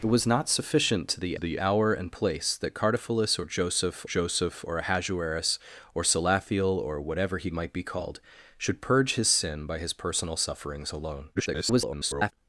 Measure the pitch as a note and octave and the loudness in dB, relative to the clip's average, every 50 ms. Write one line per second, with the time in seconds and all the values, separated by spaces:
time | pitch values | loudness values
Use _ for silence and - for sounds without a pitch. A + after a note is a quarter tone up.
0 | G#2+ A2 A#2 A#2+ - A#2 A#2 C3+ D#3 - - - - - - D3+ D3 - - F#2 | 4 4 4 4 4 4 2 2 4 2 0 0 0 2 2 2 4 4 2 0
1 | D2+ - - - F#2 F2+ E2 - F2 E2+ D#2+ - F#2 G2 G2+ G#2+ G#2+ G#2+ G#2+ - | 0 -2 -4 -2 -2 -4 -2 -2 -2 -2 -2 0 2 4 4 4 4 4 2 0
2 | F#2 F2 - - A2 F#2+ D#2 E2+ - - - - - D#2+ - - - G#2+ A#2 A#2 | -2 -8 -4 0 0 0 0 0 -2 -4 -2 -2 -4 -6 -4 0 2 2 2 0
3 | - - A#2+ A2+ G#2+ - - - F2 - - - F2+ F2+ - - - F2+ - - | -2 -2 0 0 2 2 0 -2 -2 -4 0 0 0 2 2 2 0 0 -2 -4
4 | - - - F#2 E2+ E2+ - - F2+ E2+ - - - - E2+ E2 E2 - F#2 F2+ | -10 -2 0 0 0 0 0 0 0 0 -2 -6 -6 -4 -4 -4 0 0 0 0
5 | F2+ - F#2+ F2 E2+ D#2+ D#2+ E2 E2 - - - - - - - - - - E2 | 0 -2 -2 -2 -2 -2 -2 0 0 -2 -2 -2 -6 -18 -18 -18 -20 -8 -6 0
6 | E2+ - - E2 E2+ F2+ F#2+ G2 - - G#2 G2 F#2+ F#2+ F#2+ F2+ - C#2 D2+ D2 | 2 2 2 4 4 4 4 4 2 0 0 2 4 2 2 2 0 -2 -4 -4
7 | D2 D2+ D#2+ E2+ F#2+ F#2+ F#2+ F2 E2+ F#2 E2 E2+ E2+ D#2+ - F2+ F2 - - F2+ | -4 -2 0 0 0 0 -2 -4 -4 -4 -2 -2 -4 -4 -4 -6 -6 -4 -6 -6
8 | E2+ - - - _ - - - - - - - - - G2 - - - B2+ C3+ | -6 -6 -10 -12 _ -20 -20 -20 -20 -20 -12 -4 -2 -2 -2 -2 0 4 4 4
9 | C3+ C3 - - A2 - - - - E2+ D2+ D2+ D2+ D2+ E2 D#2+ E2 E2+ - - | 4 4 2 2 4 4 4 2 2 -2 -4 -6 -4 -4 -4 -4 -4 -6 -6 -4
10 | - F2 E2 - F2+ E2 E2 - - - D#2+ - - D2+ D2 D2 C#2+ - - D#2 | -4 -2 -2 -2 -2 -2 -2 -2 -2 -2 -4 -6 -6 -8 -8 -6 -8 -8 -8 -6
11 | D2+ D#2 D2 C#2 C#2 - _ - - - - - F2 - A#2+ B2+ - - - C#2+ | -6 -6 -6 -6 -10 -4 _ -2 -2 -2 -4 -2 0 2 2 2 2 0 -4 -4
12 | C#2 - - E2+ G#2 G#2 _ _ _ | -4 -4 0 0 0 -2 _ _ _